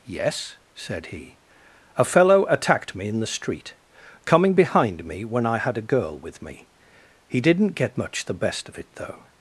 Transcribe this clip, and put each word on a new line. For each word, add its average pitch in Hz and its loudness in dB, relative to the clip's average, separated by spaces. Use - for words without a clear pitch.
"Yes," - -6
said - -10
he; - -16
"a 127 4
fellow 190 6
attacked - 0
me 101 -6
in 110 -2
the 110 -2
street, - -8
coming 185 4
behind 131 4
me 87 -8
when 117 0
I 113 0
had 117 -2
a 113 -4
girl 98 -2
with 82 -14
me. 73 -16
He 127 0
didn't 170 4
get 131 -2
much - -6
the 101 -6
best - -4
of - -16
it - -16
though." - -14